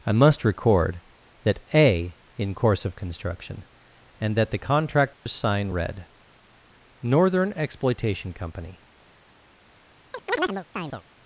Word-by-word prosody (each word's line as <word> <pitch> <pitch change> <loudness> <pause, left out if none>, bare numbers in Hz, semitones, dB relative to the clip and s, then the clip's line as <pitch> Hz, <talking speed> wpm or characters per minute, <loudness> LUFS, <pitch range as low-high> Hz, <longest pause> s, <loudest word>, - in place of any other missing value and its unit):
I 110 - 0
must 145 +6 +6
record 95 -5 +2 0.4
that - - +1
a 95 - +5 0.2
in 100 -1 -4
course 105 -5 +2
of 95 -2 -5
construction, 90 -5 -9 0.6
and 110 -1 -2
that 110 -1 +2
the - - -3
contractor's 140 -2 0
sign 100 -3 -1
read: 90 0 -5 1.0
"Northern 185 +9 +3
Exploitation 120 - -3
Company." 85 +1 -12
110 Hz, 95 wpm, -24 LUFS, 95-140 Hz, 1.0 s, must